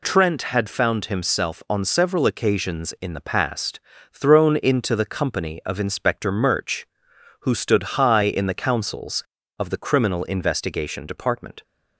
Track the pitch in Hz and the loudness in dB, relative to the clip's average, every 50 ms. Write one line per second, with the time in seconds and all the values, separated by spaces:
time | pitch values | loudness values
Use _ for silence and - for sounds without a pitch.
0 | - - - 190 190 175 170 127 - - 123 123 110 101 - - 123 117 113 110 | -6 2 4 4 4 4 2 -2 -6 -2 0 0 -2 0 -2 0 0 0 0 -2
1 | - - 101 92 87 - - - 92 82 80 - - _ 104 101 98 - - - | -2 -4 -4 -2 0 -2 0 0 -2 -4 -4 -8 -4 _ -2 0 0 0 2 2
2 | 175 180 185 175 139 110 - - - 107 104 95 - 92 85 80 82 - - _ | 2 2 2 2 2 2 0 2 0 0 0 0 -2 -4 -6 -4 -6 -8 -8 _
3 | - 92 82 76 _ - - 101 85 - - - - - - - _ _ - - | -8 -8 -8 -8 _ -2 0 0 0 0 -4 -6 -8 -8 -8 -12 _ _ -20 -20
4 | - _ _ - - 139 151 156 160 156 151 - - 131 131 127 - - 120 104 | -20 _ _ -2 6 8 8 8 8 4 2 2 2 2 2 2 2 0 0 0
5 | 107 _ - - 147 135 - 95 82 80 78 - _ - 95 98 101 98 - - | 0 _ -2 -4 -4 -2 -2 -4 -4 -4 -6 -6 _ -6 -4 -2 -2 -2 -2 -2
6 | _ 90 85 _ - 101 98 104 127 135 101 82 - - - - - _ _ _ | _ -4 -4 _ -4 -2 0 0 2 0 0 -2 -4 -6 -8 -8 -8 _ _ _
7 | _ _ _ _ - - _ _ - 131 120 - - - 117 104 90 - - - | _ _ _ _ -20 -20 _ _ -2 0 0 0 2 2 2 2 2 -2 0 2
8 | 135 123 113 107 104 104 - - 101 95 92 - - 135 123 113 107 - - - | 4 4 4 4 2 2 0 0 -2 -2 -4 -2 -2 -2 -2 0 -2 -4 -6 -8
9 | - - - - - _ _ _ _ _ _ - 101 90 - - - - - 139 | -8 -6 -8 -8 -8 _ _ _ _ _ _ -8 -6 -6 -6 -6 -2 0 2 2
10 | 117 101 92 87 87 - 95 95 82 85 76 - - 92 80 - 76 73 - - | 2 2 0 -2 -2 -2 -4 0 0 0 0 0 -4 -4 -4 -4 -4 -4 -8 -10
11 | 71 78 76 - - 127 120 - - 101 - - _ _ _ _ _ _ _ | -10 -10 -12 -4 -4 -4 -4 -4 -8 -16 -16 -18 _ _ _ _ _ _ _